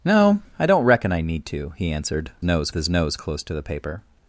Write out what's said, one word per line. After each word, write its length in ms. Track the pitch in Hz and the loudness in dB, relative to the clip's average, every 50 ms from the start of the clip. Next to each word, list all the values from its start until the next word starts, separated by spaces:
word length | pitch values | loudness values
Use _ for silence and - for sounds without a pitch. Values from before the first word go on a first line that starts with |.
| _ | _
"No, 360 | 165 214 214 208 208 202 202 - - - - | 4 4 6 6 4 4 2 -2 -10 -4 -2
I 80 | 160 | 2
don't 180 | 165 196 170 120 | 2 4 4 6
reckon 280 | 123 123 113 - 95 | 4 4 4 4 0
I 80 | 90 85 | 0 0
need 240 | 80 80 82 78 - | 0 -2 -4 -4 -6
to," 260 | - - 73 73 73 78 | -8 -8 -8 -8 -8 -6
he 160 | - 95 85 | -4 -4 -2
answered, 380 | 76 76 73 - 78 76 76 - - _ | -2 -2 -4 -4 -4 -4 -6 -6 -10 _
nose 280 | - 90 87 80 73 - - | -2 0 0 0 0 -2 -4
his 140 | 85 78 85 | -4 -2 0
nose 280 | 90 87 82 76 71 | 0 0 0 0 -4
close 260 | - - - 76 73 - | -6 -6 -8 -8 -8 -8
to 100 | - 82 | -8 -8
the 80 | 76 | -8
paper. 400 | 71 - 73 73 - 73 78 92 _ _ _ _ _ | -6 -6 -8 -8 -6 -8 -10 -10 _ _ _ _ _